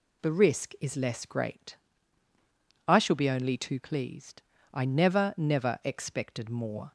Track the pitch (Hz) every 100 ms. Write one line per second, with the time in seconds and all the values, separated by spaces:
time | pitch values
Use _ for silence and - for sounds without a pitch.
0 | _ _ 160 165 196 - - - 143 139
1 | 127 113 - 131 117 - - - _ _
2 | _ _ _ _ _ _ _ _ - 190
3 | - 151 139 131 127 127 - 131 - 147
4 | 127 - - - _ _ _ - 131 135
5 | 185 196 196 - 151 147 123 113 - -
6 | - 131 - - 110 117 113 107 135